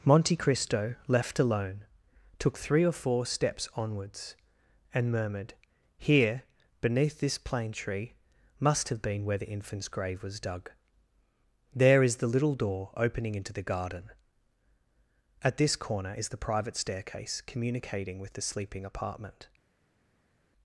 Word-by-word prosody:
Monte 160 +5 +8
Cristo, 120 -6 +1
left 125 -1 +2
alone, 105 -7 +1 0.5
took - - +1
three 150 +4 +4
or 175 - +5
four 125 -6 0
steps 125 - -1
onwards, 105 -3 -6 0.6
and 120 -2 +2
murmured: 105 -4 -3 0.4
"Here, 130 -5 +5 0.4
beneath 140 +6 +2
this 140 -2 +1
plane 115 -4 -4
tree, 105 +2 -5 0.5
must 150 +1 +3
have 120 -5 -4
been 100 -1 -2
where 100 -1 0
the 110 +2 -8
infant's 100 -1 -7
grave 95 -2 -5
was 100 +2 -7
dug. 90 -3 -8 1.0
There 130 +1 +9
is 125 -2 +4
the 125 -2 0
little 145 +2 +4
door 95 -5 -3
opening 115 -2 0
into 100 -2 -7
the 100 - -5
garden. 90 +1 -5 1.3
At 130 +1 +2
this 150 -1 +5
corner 100 -2 -5
is 110 +1 -4
the - - -10
private 105 -1 -2
staircase 95 - -4
communicating 105 -6 -5
with 95 +2 -12
the - - -10
sleeping 100 -1 -4
apartment. 95 - -9
110 Hz, 135 wpm, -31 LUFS, 100-130 Hz, 1.3 s, There